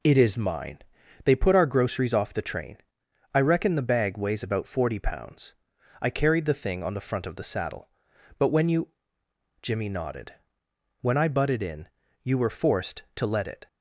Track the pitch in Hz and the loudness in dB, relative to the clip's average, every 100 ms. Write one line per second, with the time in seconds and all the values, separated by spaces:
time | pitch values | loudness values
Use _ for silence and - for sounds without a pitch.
0 | 151 135 117 117 98 80 69 73 - _ | 6 6 6 4 -2 -4 -10 -14 -20 _
1 | _ - - 135 196 190 156 131 123 - | _ -2 2 4 6 6 4 2 0 0
2 | 123 110 101 - - 98 67 - _ _ | 0 0 0 -6 -6 -8 -10 -18 _ _
3 | _ _ _ 139 135 170 208 160 123 120 | _ _ _ 2 2 2 2 0 0 0
4 | 101 101 101 107 98 98 - - 120 104 | 0 -2 -2 -2 -2 -4 -2 -2 0 0
5 | - 76 55 - - _ _ _ _ - | -4 -4 -12 -16 -20 _ _ _ _ -6
6 | 123 - 151 160 151 143 101 90 87 101 | -6 0 2 2 0 -4 -4 -4 -4 -6
7 | - 101 87 92 - 107 82 53 - _ | -6 -6 -6 -10 -8 -6 -6 -8 -18 _
8 | _ _ _ - 139 151 165 165 - _ | _ _ _ -2 0 2 2 0 -2 _
9 | _ _ _ _ _ _ - 113 104 95 | _ _ _ _ _ _ -6 -4 -4 -6
10 | 78 67 52 - _ _ _ _ _ _ | -6 -10 -16 -20 _ _ _ _ _ _
11 | 123 135 160 139 139 120 95 76 - _ | -2 0 0 0 0 -2 -4 -8 -16 _
12 | _ _ 123 131 117 - - 98 - - | _ _ -2 0 0 0 2 2 -2 -12
13 | _ - 110 107 87 - - _ | _ -6 -2 -2 -4 -12 -20 _